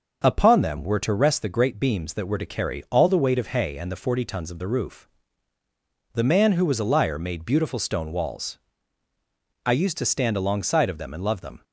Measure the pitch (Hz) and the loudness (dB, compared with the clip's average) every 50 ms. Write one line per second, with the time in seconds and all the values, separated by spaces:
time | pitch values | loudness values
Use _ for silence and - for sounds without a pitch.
0 | _ _ _ _ - 131 - - - 220 240 190 104 80 73 73 69 87 107 101 | _ _ _ _ 2 2 4 6 6 6 6 6 4 0 -2 -4 -2 -2 -2 0
1 | - - 104 101 131 151 147 - - 101 90 113 123 135 - 104 139 135 110 92 | 0 0 0 2 2 2 2 0 -6 -4 2 2 2 2 2 0 0 0 0 0
2 | 82 85 - - 95 92 104 90 - - - - 95 76 64 71 - _ - 123 | -4 -6 -6 -6 -4 -4 -4 -4 -4 -6 -4 -4 -2 -2 -4 -6 -8 _ 4 4
3 | 156 185 190 175 139 131 127 123 110 - - 127 101 78 71 71 85 90 90 - | 6 6 4 2 4 2 2 0 -2 -2 -2 -2 -2 -2 -4 -6 -6 -6 -6 -4
4 | - 127 123 127 120 - - 92 82 82 87 82 92 98 117 127 90 73 - - | -2 -2 -2 -2 -2 -4 -4 -6 -6 -6 -8 -8 -4 -2 -2 -2 -2 -4 -8 -18
5 | - _ _ _ _ _ _ _ _ _ _ _ _ _ _ _ _ _ _ _ | -20 _ _ _ _ _ _ _ _ _ _ _ _ _ _ _ _ _ _ _
6 | _ _ _ 113 117 131 165 196 214 214 190 170 185 156 135 110 107 107 135 156 | _ _ _ 0 2 2 4 4 4 4 4 2 2 0 0 0 0 2 2 2
7 | 120 82 73 76 85 92 90 82 80 82 131 160 160 143 - 113 - - - 87 | 2 0 -2 -4 -4 -4 -4 -6 -2 0 0 0 0 0 -4 -6 -4 -2 -2 -2
8 | 80 78 80 87 82 69 53 - - - - _ _ _ _ _ _ _ _ _ | -2 -2 -2 -4 -4 -4 -6 -8 -10 -12 -12 _ _ _ _ _ _ _ _ _
9 | _ _ _ _ _ _ _ _ _ _ _ _ _ 120 123 135 180 196 - - | _ _ _ _ _ _ _ _ _ _ _ _ _ 0 0 2 0 -2 -2 -4
10 | - - - - 131 117 107 98 95 98 101 101 95 - - 160 131 95 87 76 | -4 -2 -2 0 0 0 0 0 0 0 -2 -2 -2 0 0 0 0 0 -2 -6
11 | 78 65 71 82 92 104 110 92 - 65 58 - _ _ | -8 -8 -8 -4 -2 -2 -2 -4 -6 -14 -14 -14 _ _